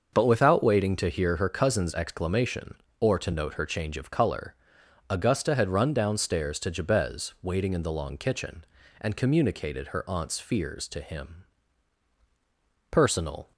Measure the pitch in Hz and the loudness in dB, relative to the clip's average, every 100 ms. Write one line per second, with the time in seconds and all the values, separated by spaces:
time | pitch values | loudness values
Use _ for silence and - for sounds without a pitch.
0 | _ - 120 113 139 165 120 104 95 95 | _ 2 4 6 6 6 4 4 2 0
1 | 90 - 87 85 95 - 135 107 87 - | -2 0 0 2 -2 2 0 2 -2 -2
2 | - - 82 107 127 - - - _ _ | -6 -4 -2 0 -2 -4 -10 -18 _ _
3 | 113 90 - 80 73 - 78 - 78 71 | 2 2 0 -2 -4 -4 -4 -4 -6 -8
4 | - - 110 60 - _ _ _ _ _ | -6 0 2 0 -8 _ _ _ _ _
5 | _ 98 117 135 - 131 95 95 135 131 | _ 0 2 2 0 2 2 2 2 2
6 | 104 107 - 87 73 76 98 85 82 107 | 0 0 0 -2 -2 -4 -6 -6 0 2
7 | 65 - - _ 90 92 95 90 82 78 | 2 -6 -10 _ -4 -2 0 -2 -2 -4
8 | 71 69 - 127 - 85 - _ - _ | -6 -4 -4 -4 -8 -12 -20 _ -20 _
9 | 107 - 127 160 123 - 76 65 69 95 | -6 0 2 4 2 0 -6 -6 -6 -8
10 | - 90 78 - - 113 73 - - 76 | -4 -4 -4 -8 -2 -2 -2 -8 -10 -10
11 | - 78 69 82 _ _ _ _ _ _ | -10 -10 -10 -18 _ _ _ _ _ _
12 | _ _ _ _ _ _ _ _ _ - | _ _ _ _ _ _ _ _ _ 4
13 | 139 - 78 73 - | 4 2 -4 -8 -14